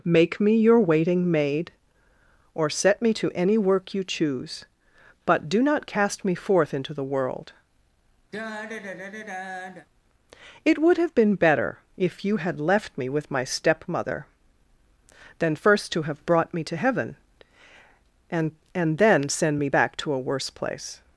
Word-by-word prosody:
Make 170 0 +3
me 210 +1 +4
your 230 +1 +7
waiting 180 -1 +2
maid, 150 +1 0 0.8
or 155 -2 -1
set 190 +9 +2
me 225 -1 +4
to - - -2
any 180 +4 +2
work 195 -2 +1
you 195 -1 -3
choose, 155 -8 -4 0.6
but - - +2
do 200 +9 +2
not 295 +1 +1
cast 205 0 -2
me 185 - +1
forth 175 -4 +1
into 145 +2 -6
the 140 - -5
world. 135 -1 -5 3.1
It 315 0 +4
would 340 +2 +5
have 340 -2 0
been 210 -3 +5
better 165 -5 +2 0.2
if 180 +1 -3
you 210 +2 +1
had 175 -7 -5
left 195 +7 0
me 130 -2 -5
with 150 +2 -4
my 130 -3 -1
stepmother, 130 - -2 1.1
than 160 -2 0
first 210 +6 +3
to 170 - -1
have 150 -1 -8
brought 165 -1 +2
me 165 -2 -5
to 170 - -7
heaven 260 +9 -1 1.1
and 160 -3 -2 0.2
and 160 -4 -1
then 200 -10 +5
send 150 -1 0
me 145 -1 -1
back - - +2
to 150 - -4
a 130 - -2
worse 130 +1 -4
place. - - -9
170 Hz, 150 wpm, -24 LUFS, 150-205 Hz, 3.1 s, your